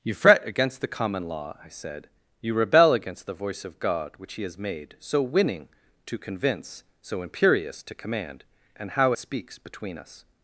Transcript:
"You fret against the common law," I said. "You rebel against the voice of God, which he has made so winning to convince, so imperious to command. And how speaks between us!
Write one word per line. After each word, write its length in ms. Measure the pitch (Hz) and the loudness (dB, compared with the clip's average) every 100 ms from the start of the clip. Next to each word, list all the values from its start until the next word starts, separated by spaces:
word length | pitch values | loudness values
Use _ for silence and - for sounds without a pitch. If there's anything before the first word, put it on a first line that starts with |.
"You 120 | 117 | -4
fret 320 | 101 202 208 - | 6 8 8 4
against 340 | 107 131 - | 0 -2 -2
the 60 | 131 | -8
common 400 | - 110 98 85 | -2 -2 -2 -4
law," 320 | 80 76 - | -6 -8 -12
I 40 | 80 | -18
said. 420 | - 80 73 - _ _ _ | -12 -10 -10 -14 _ _ _
"You 140 | 113 | -2
rebel 360 | 113 107 160 165 | 0 6 8 8
against 340 | 120 - 87 - | 6 -2 -10 -10
the 100 | 90 | -6
voice 260 | 101 92 | -6 -6
of 140 | 95 80 | -10 -4
God, 380 | 104 85 76 - | -2 -2 -4 -12
which 160 | 95 | -14
he 80 | - | -8
has 160 | 95 85 | -8 -6
made 380 | 101 82 73 - | -8 -8 -12 -18
so 240 | - 147 | -2 0
winning 480 | 127 160 175 87 71 _ _ _ - | 2 2 2 -2 -12 _ _ _ -10
to 100 | 117 | -8
convince, 680 | - 95 135 98 - - _ _ | -8 0 0 0 -8 -18 _ _
so 200 | - 98 | -8 -8
imperious 640 | 87 - 196 123 76 - | -6 2 4 4 0 -12
to 100 | - | -16
command. 500 | - - 113 80 67 - _ _ - | -12 -6 -6 -6 -14 -20 _ _ -12
And 140 | 101 | -6
how 220 | 139 131 117 | 2 2 2
speaks 400 | - 131 87 - | -4 -10 -10 -18
between 400 | - - 101 | -16 -12 -10
us! 300 | 82 - - _ _ | -10 -14 -20 _ _